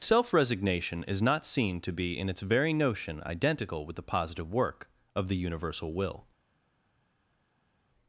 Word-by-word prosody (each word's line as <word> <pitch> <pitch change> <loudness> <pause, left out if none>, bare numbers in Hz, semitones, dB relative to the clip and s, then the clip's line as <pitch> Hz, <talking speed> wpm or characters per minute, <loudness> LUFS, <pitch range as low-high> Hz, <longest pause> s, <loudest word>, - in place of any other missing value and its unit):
Self 240 0 +5
resignation 95 - +2
is 100 +2 -1
not 150 +6 +3
seen 110 -12 +3
to 90 - -4
be 90 0 -3
in 95 - -3
its 95 0 -2
very 125 +11 +3
notion 115 - 0
identical 85 - -1
with 85 +1 -12
the - - -7
positive 85 0 -3
work 125 +4 -1 0.3
of 100 -1 -1
the 95 - 0
universal 85 -2 -4
will. 95 0 -4
95 Hz, 150 wpm, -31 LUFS, 85-125 Hz, 0.3 s, Self